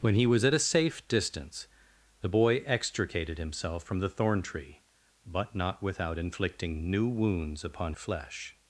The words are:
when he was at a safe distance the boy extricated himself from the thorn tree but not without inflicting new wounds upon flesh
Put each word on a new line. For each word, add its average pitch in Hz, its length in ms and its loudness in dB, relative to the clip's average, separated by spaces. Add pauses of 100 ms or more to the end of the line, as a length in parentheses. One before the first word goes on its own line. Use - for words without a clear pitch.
when 110 140 4
he 120 100 6
was 117 180 6
at 135 100 6
a 156 60 2
safe - 480 0
distance - 600 -2 (540)
the 101 80 -2
boy 113 360 4
extricated 85 720 -2
himself 82 460 -6
from 92 160 -4
the 95 100 0
thorn 107 320 2
tree 71 400 -10 (440)
but 95 300 -4
not 92 260 -2
without 87 360 -2
inflicting 85 720 -4
new 104 180 2
wounds 95 560 0
upon 82 320 -4
flesh - 600 -8 (140)